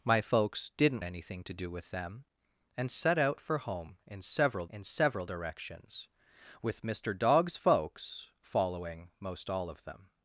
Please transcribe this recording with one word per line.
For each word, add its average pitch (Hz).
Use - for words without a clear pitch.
My 113
folks -
didn't 135
anything 90
to 92
do 90
with 87
them, 95
and 127
set 165
out 143
for 156
home 90
in 101
several 104
in 104
several 113
directions, 85
with 113
Mister 110
Dog's 135
folks -
following 87
most 95
all 92
of -
them. 92